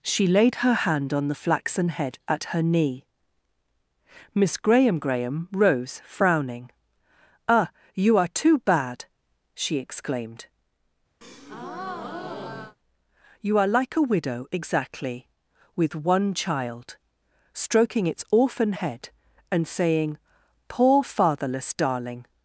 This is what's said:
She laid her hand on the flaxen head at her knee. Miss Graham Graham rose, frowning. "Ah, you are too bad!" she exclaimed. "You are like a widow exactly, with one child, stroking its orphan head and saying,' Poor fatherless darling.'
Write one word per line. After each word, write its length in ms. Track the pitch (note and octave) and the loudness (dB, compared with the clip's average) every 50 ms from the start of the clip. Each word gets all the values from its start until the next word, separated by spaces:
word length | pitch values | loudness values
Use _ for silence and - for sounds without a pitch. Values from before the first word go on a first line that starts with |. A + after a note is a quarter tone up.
| _ | _
She 220 | - - - G3+ | -4 0 2 2
laid 300 | F3+ F3 G3 A3 B3 - | 4 6 6 4 4 2
her 180 | - - B3+ A#3 | 2 0 2 2
hand 400 | - - F#3 D#3+ C#3+ C#3 C3+ D3 | 2 0 0 0 0 0 -2 -2
on 140 | C#3+ C#3+ | 0 0
the 100 | C#3+ D3 | -2 -4
flaxen 520 | - - E3+ D#3+ - _ - - - F3 F3 | -2 0 0 0 0 _ -6 -2 -2 -2 -2
head 280 | D3 - D3+ C3 - - _ | -2 -4 -6 -6 -6 -12 _
at 180 | - D#3+ D3+ - | -4 -4 -4 -2
her 180 | - - E3+ E3 | -4 -2 0 0
knee. 420 | E3 E3+ E3 D#3 C#3 B2+ B2+ _ _ _ _ _ _ _ _ _ _ _ _ _ _ _ _ _ _ _ _ _ _ - - - _ _ | 2 2 2 2 0 -2 -6 _ _ _ _ _ _ _ _ _ _ _ _ _ _ _ _ _ _ _ _ _ _ -20 -20 -20 _ _
Miss 240 | G3+ G3 F3 - | 2 2 2 0
Graham 400 | - - A3 A3+ B3+ C4+ A#3+ F#3 | -2 2 4 4 6 6 4 2
Graham 500 | D3 - C#3 B2+ B2 B2 B2 C#3 D#3+ E3+ - | 2 0 0 -2 0 -2 -2 -4 -6 -6 -6
rose, 500 | F#3+ F#3 G#3 F#3+ D3 B2 B2 B2+ - - - | 0 2 4 4 4 2 -2 -8 -12 -16 -18
frowning. 680 | - - - G3+ F#3 E3+ D#3 C#3 B2+ A#2+ A#2+ B2 B2+ _ _ _ _ _ _ _ _ _ _ _ _ _ _ _ - | -20 -2 0 2 2 2 2 -2 -4 -8 -10 -14 -16 _ _ _ _ _ _ _ _ _ _ _ _ _ _ _ 2
"Ah, 200 | A#3 A3+ F3 - _ _ _ _ _ | 2 2 2 0 _ _ _ _ _
you 220 | F#3 F#3+ A3 A3+ | 0 2 4 4
are 120 | G3 F3+ E3 | 4 2 0
too 320 | _ - - D#4+ D#4+ B3+ | _ 0 2 4 2 4
bad!" 460 | _ - F3+ D3+ C3 B2+ B2 - - _ _ _ _ _ _ _ _ _ _ | _ 2 2 2 0 -4 -10 -14 -16 _ _ _ _ _ _ _ _ _ _
she 240 | - - - E3 C#3 | -10 -6 -4 -4 -4
exclaimed. 680 | B2+ - - - - - C#3 B2 A#2 A2 A#2 A2+ - _ _ _ _ _ _ _ _ _ _ _ _ _ _ _ - - - - C4+ C#4+ D4+ - F4+ F#4 D#4+ F4 F#4 F#4 F4+ E4+ D#4 D#4+ D#4+ F4 F#4 - - - - - - - A3 G#3+ _ _ _ _ _ _ _ _ _ _ _ _ _ _ | -6 -8 -16 -10 -6 -6 -4 -4 -6 -8 -14 -18 -20 _ _ _ _ _ _ _ _ _ _ _ _ _ _ _ -20 -20 -20 -20 -20 -18 -16 -14 -12 -12 -10 -10 -10 -8 -8 -10 -10 -10 -12 -10 -10 -10 -10 -10 -10 -12 -12 -12 -14 -16 _ _ _ _ _ _ _ _ _ _ _ _ _ _
"You 160 | - G3+ G#3+ | -4 0 2
are 100 | G#3 G3 | 2 2
like 280 | G3 G#3 B3 C4 _ - | 2 2 0 0 _ 0
a 120 | D#4+ D4+ | 0 2
widow 380 | A#3+ A3 E3 - C#3 A#2+ A#2+ C3 - | 2 2 0 0 -2 -6 -6 -6 -6
exactly, 800 | - D3+ E3 - - D3 C3 - - - D3+ C3 B2 A#2+ _ _ _ _ _ _ _ _ _ _ _ | -6 -6 -4 -2 -2 -2 -2 -4 -12 -8 -8 -8 -8 -8 _ _ _ _ _ _ _ _ _ _ _
with 200 | - E3 D3 - | -2 -2 0 -2
one 380 | D#3+ D3 F3 F3+ F#3+ G3+ G3+ F#3 | -2 0 2 2 2 2 0 -2
child, 640 | - - F#3 D#3 C#3 B2+ A#2+ A#2 A#2+ A#2 - - _ _ _ _ _ _ _ _ _ _ _ _ | -4 -4 -4 -2 -2 -4 -6 -8 -10 -16 -20 -20 _ _ _ _ _ _ _ _ _ _ _ _
stroking 540 | - - - - A3 A#3 A3+ - A#3+ F#3+ | -12 -6 2 4 4 4 4 2 0 0
its 160 | E3 - - - _ | 0 -2 -4 -2 _
orphan 420 | - A3 C4 B3+ - - A#3 G#3+ | 4 4 4 2 0 -2 -2 -2
head 400 | F#3+ - F#3+ D3+ A#2 B2 - - _ _ _ _ _ _ _ _ | -2 -2 -4 -6 -6 -8 -16 -20 _ _ _ _ _ _ _ _
and 160 | G3 E3+ D#3+ | 0 0 0
saying,' 520 | - - - F3+ E3 D#3+ D#3 D#3 D3+ D3+ - _ _ _ _ _ _ _ _ _ _ | -2 -2 0 2 2 2 2 0 -2 -6 -10 _ _ _ _ _ _ _ _ _ _
Poor 340 | - - B3 C4 C4+ C#4 | 0 2 4 6 6 4
fatherless 680 | C4+ - - - F#3+ E3 D3 - C#3+ C3 B2+ C3 B2+ - | 2 0 0 2 2 2 2 0 -2 -4 -4 -6 -8 -10
darling.' 540 | - - D#3+ C3+ B2+ B2 A#2+ B2 B2 B2 B2 _ _ _ | -4 -2 -2 0 0 -4 -6 -8 -10 -10 -14 _ _ _